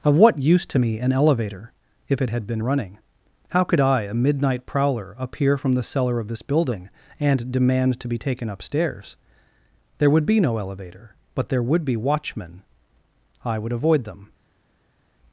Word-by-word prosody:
Of 145 -1 +5
what 205 -3 +7
use 170 +6 +4
to 135 - +1
me 115 -3 +1
an 125 +2 +1
elevator, 115 -7 +1 0.4
if 140 -1 0
it 125 - 0
had 115 -2 -4
been 115 -1 -4
running? 110 -5 -2 0.5
How 180 +1 +3
could 170 -4 +2
I, 135 -4 +3
a 100 0 -8
midnight 130 0 0
prowler, 125 -9 -1
appear 140 +2 0
from 135 -1 -1
the 125 0 +1
cellar 125 -1 -1
of 110 - -8
this 115 -2 -7
building, 125 - -1 0.3
and 135 -4 +1
demand 130 0 +2
to 125 - -7
be 120 0 -2
taken 120 -1 -4
upstairs! 105 - -4 0.8
There 145 -1 +5
would 155 0 +4
be 220 - +4
no 130 - +2
elevator, 95 +1 -10 0.2
but 130 - -3
there 125 -2 0
would 155 +6 +1
be 125 -3 0
watchmen. 115 - -3 0.8
I 115 -2 -3
would 115 +2 -5
avoid 150 +3 +2
them. 105 -2 -14
125 Hz, 175 wpm, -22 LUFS, 110-140 Hz, 0.8 s, what